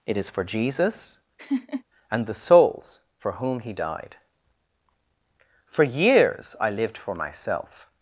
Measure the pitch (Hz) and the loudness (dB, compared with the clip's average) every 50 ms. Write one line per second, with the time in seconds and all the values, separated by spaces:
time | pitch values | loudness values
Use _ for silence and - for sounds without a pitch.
0 | _ - 107 101 98 - - - 95 95 110 110 117 131 135 - 175 214 - - | _ -4 -4 -4 -4 -4 -4 -6 -6 -4 -2 -2 -2 -2 0 0 0 -2 -2 -6
1 | - - - _ _ _ _ _ - - 285 254 - - - 254 _ _ _ _ | -16 -18 -20 _ _ _ _ _ -8 -6 -6 -6 -6 -8 -10 -10 _ _ _ _
2 | _ _ 107 117 113 107 104 - - - 175 175 147 - - - - - - - | _ _ -4 -4 -4 -4 -6 -8 4 8 8 8 8 6 0 -6 -16 -18 -20 -20
3 | _ _ _ _ - 104 90 95 127 131 131 123 - 120 98 87 82 80 78 - | _ _ _ _ -8 -8 -6 -4 -4 -4 -4 -4 -8 -10 -8 -6 -6 -6 -6 -8
4 | - - - - _ _ _ _ _ _ _ _ _ _ _ _ _ _ _ _ | -12 -14 -20 -20 _ _ _ _ _ _ _ _ _ _ _ _ _ _ _ _
5 | _ _ _ _ _ _ _ _ _ _ _ _ _ _ - - 151 131 120 139 | _ _ _ _ _ _ _ _ _ _ _ _ _ _ 2 2 2 2 2 2
6 | 175 226 269 220 139 92 - - - - - - - 110 101 104 113 107 - - | 2 6 6 6 6 4 2 -6 -14 -16 -6 -4 -2 -2 0 -2 -2 -2 -4 -10
7 | - - 95 82 78 73 - - - 110 95 - - - - - - _ _ _ | -8 -8 -6 -6 -8 -8 -8 -10 -4 -4 -4 -4 -6 -10 -18 -20 -20 _ _ _